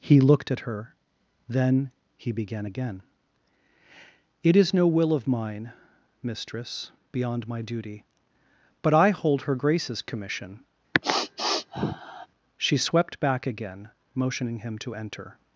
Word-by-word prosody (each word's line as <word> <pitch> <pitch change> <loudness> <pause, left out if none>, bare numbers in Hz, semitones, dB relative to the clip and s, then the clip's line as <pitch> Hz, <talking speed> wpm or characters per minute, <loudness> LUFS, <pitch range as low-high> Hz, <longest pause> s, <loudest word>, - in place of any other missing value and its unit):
He 145 -2 +8
looked 140 +2 +6
at 130 - -2
her.... 110 -2 -8 0.5
Then 130 +2 +2 0.2
he 120 - -5
began 110 -1 -5
again:" 105 -1 -6 1.4
It 170 +2 +6
is 195 -2 +7
no 180 -2 +6
will 165 -1 +4
of 140 -7 -1
mine, 115 -2 -3 0.5
mistress, 115 0 -7 0.2
beyond 120 -2 -3
my 115 -1 -5
duty. 110 -2 -8 0.8
But 155 - +3
I 160 +6 +9
hold 155 -8 +1
her 140 - -1
Grace's 145 -3 0
commission" 100 -2 -8 2.0
She 145 - +3
swept 170 +7 +2
back 135 -3 +1
again, 105 -3 -8 0.2
motioning 130 -2 -2
him 110 0 -8
to 115 0 -8
enter. 110 -1 -11
125 Hz, 125 wpm, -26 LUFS, 110-140 Hz, 2.0 s, I